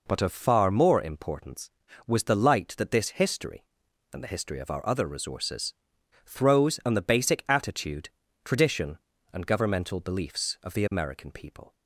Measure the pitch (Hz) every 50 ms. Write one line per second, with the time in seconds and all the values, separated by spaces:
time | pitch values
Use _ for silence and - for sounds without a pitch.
0 | _ - 98 - 101 87 - - - 131 120 110 98 95 98 117 160 180 156 95
1 | - 78 78 - - - 76 71 - - - - - - _ _ _ _ - -
2 | _ - 117 113 - - 110 101 113 143 143 104 85 - - - 107 - - 113
3 | 104 - - - 190 196 - - - - - - _ _ _ _ _ _ _ _
4 | _ _ - 69 65 - 95 87 - - 76 65 67 - 76 71 - 107 127 127
5 | 101 73 71 67 - - 65 62 - - - - - - _ _ _ _ _ _
6 | _ _ _ _ _ - - - 131 139 139 139 143 156 156 - - 123 113 101
7 | 90 - 117 120 123 - 160 - _ - 139 143 - 110 - - - 78 73 73
8 | - - _ _ _ _ _ _ _ - 131 120 156 147 - - 82 71 78 -
9 | _ _ _ _ _ _ - 92 90 - 107 101 113 104 98 92 90 - 98 90
10 | - 90 90 95 85 - - - - - - _ - 92 - 110 104 101 98 90
11 | 78 69 69 - - 71 - - - 71 _ - - - _ _ _